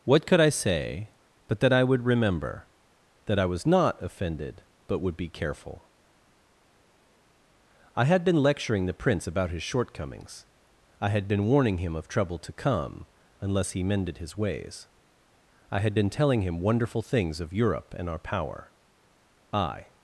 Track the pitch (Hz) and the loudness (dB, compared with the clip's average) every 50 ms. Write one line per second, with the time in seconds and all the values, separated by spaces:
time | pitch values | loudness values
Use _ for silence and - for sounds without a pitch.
0 | _ 117 131 160 - - 190 165 156 151 - - - 110 90 76 64 58 65 90 | _ 4 4 4 6 4 6 6 6 4 4 0 0 0 0 0 -2 -4 -6 -8
1 | 110 - _ _ _ _ _ _ _ - 117 - 139 127 127 127 127 127 131 127 | -10 -12 _ _ _ _ _ _ _ -6 -2 2 4 4 6 4 4 4 2 2
2 | 117 123 123 120 117 101 90 78 71 58 - - - _ _ _ _ _ _ _ | 4 2 2 4 4 2 0 0 -4 -6 -8 -10 -14 _ _ _ _ _ _ _
3 | _ _ _ _ _ - 107 95 95 90 90 87 - 156 175 185 160 120 - - | _ _ _ _ _ 0 2 2 2 2 0 0 2 4 4 4 4 2 0 -4
4 | - 87 - - 101 85 80 76 78 65 55 - _ _ _ _ _ - 107 80 | -10 -10 -6 -6 -4 -4 -4 -6 -8 -10 -12 -14 _ _ _ _ _ -4 -4 -2
5 | 87 92 80 - 90 80 - - - 76 69 - - - - - _ _ _ _ | -2 -4 -4 -4 -8 -10 -6 -6 -6 -6 -6 -8 -12 -16 -16 -16 _ _ _ _
6 | _ _ _ _ _ _ _ _ _ _ _ _ _ _ _ _ _ _ _ _ | _ _ _ _ _ _ _ _ _ _ _ _ _ _ _ _ _ _ _ _
7 | _ _ _ _ _ _ _ _ _ _ _ _ _ _ _ _ _ _ _ 156 | _ _ _ _ _ _ _ _ _ _ _ _ _ _ _ _ _ _ _ 0
8 | 139 143 180 190 170 185 175 156 135 143 143 - - - 113 98 92 92 92 - | 4 4 4 4 4 4 4 6 4 4 2 2 -2 -2 0 0 0 -2 -2 0
9 | - 143 104 80 - 95 82 95 92 85 82 82 - - - 127 117 - - - | 0 0 0 2 -2 -4 -2 -2 -2 -2 -4 -6 -6 -4 -2 -2 -2 -2 -6 -12
10 | 78 69 58 - - - - - - _ _ _ _ _ _ _ _ _ _ _ | -12 -10 -12 -14 -16 -18 -20 -20 -20 _ _ _ _ _ _ _ _ _ _ _
11 | 107 101 107 104 95 101 107 101 101 107 131 143 131 110 95 85 87 85 80 80 | -4 -2 -2 -2 0 0 0 0 2 4 4 4 4 2 0 0 -2 -4 -4 -6
12 | - - - 117 98 85 90 82 - - - - - 147 123 85 71 58 50 - | -8 -4 -2 -2 -2 -2 -4 -10 -10 -14 -14 -4 -2 -2 0 0 -2 -6 -10 -14
13 | - _ _ _ _ _ _ _ 101 98 98 98 90 - - 95 90 95 101 98 | -18 _ _ _ _ _ _ _ -4 -2 0 0 -2 -2 -2 -2 0 0 0 0
14 | 92 85 78 - 87 78 - 104 107 98 80 57 50 50 - - - _ _ _ | -2 -4 -6 -8 -12 -10 -6 -4 -4 -4 -4 -6 -8 -12 -16 -18 -20 _ _ _
15 | _ _ _ _ _ _ _ _ _ _ _ _ _ _ - 101 104 110 101 110 | _ _ _ _ _ _ _ _ _ _ _ _ _ _ -4 0 0 2 2 2
16 | 104 98 - - 151 143 131 113 95 90 85 85 87 107 117 117 117 110 - 117 | 2 2 0 0 2 2 2 2 0 -2 -2 0 0 2 2 2 0 -2 -4 -6
17 | 107 - - 120 92 80 78 80 87 80 90 104 120 107 78 - - _ - - | -4 0 0 0 0 0 -4 -6 -8 -6 -2 0 0 0 0 -2 -6 _ -10 -8
18 | 90 87 82 78 - - - 95 80 64 50 - - - _ _ _ _ _ _ | -6 -6 -6 -8 -8 -6 -6 -4 -4 -6 -8 -12 -16 -20 _ _ _ _ _ _
19 | _ _ _ _ _ _ _ _ _ _ - 104 92 71 52 50 - - _ _ | _ _ _ _ _ _ _ _ _ _ -2 -2 -2 -2 -4 -10 -16 -20 _ _